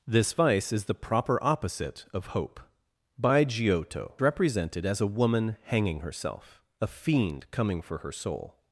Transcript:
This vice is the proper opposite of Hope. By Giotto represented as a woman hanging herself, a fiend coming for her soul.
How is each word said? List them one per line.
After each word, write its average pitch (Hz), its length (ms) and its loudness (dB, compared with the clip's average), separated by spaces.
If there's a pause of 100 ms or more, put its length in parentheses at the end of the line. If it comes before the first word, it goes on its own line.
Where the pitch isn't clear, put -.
This 113 260 4
vice 123 400 4
is 104 120 -2
the - 100 -2
proper 120 480 0
opposite 95 680 -2
of - 160 -6
Hope. - 320 -4 (600)
By 135 240 4
Giotto 104 760 0
represented 117 680 0
as 98 140 0
a 104 80 2
woman 113 560 2
hanging 101 380 0
herself, - 600 -10 (200)
a 107 60 0
fiend 101 680 -2
coming 101 280 0
for 78 180 -8
her 71 120 -8
soul. - 480 -8 (120)